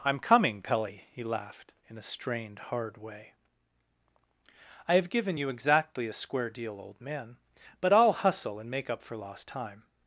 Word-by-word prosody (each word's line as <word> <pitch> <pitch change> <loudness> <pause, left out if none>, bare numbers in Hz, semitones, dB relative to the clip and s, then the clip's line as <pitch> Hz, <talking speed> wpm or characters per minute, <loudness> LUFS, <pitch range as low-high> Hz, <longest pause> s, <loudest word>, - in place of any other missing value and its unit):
"I'm 140 0 +2
coming, 135 - +5
Pelly," 105 -2 -2
he 120 - -10
laughed, 115 -1 -7 0.2
in 115 - -15
a - - -14
strained, 115 -5 -5
hard 115 -2 -6
way. 110 0 -15 1.5
"I 175 - +4
have 180 -1 +5
given 200 -8 0
you 140 -2 -2
exactly 145 +1 +2
a 110 - -6
square 125 -4 -2
deal, 110 -5 -8
old 100 +2 -16
man, 130 -4 -9 0.4
but 185 +1 +3
I'll 225 +1 +9
hustle 190 - 0
and 115 +2 -12
make 135 0 -4
up 120 - -4
for 115 - -11
lost 100 -1 -11
time!" 105 -3 -10
120 Hz, 175 wpm, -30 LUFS, 110-150 Hz, 1.5 s, I'll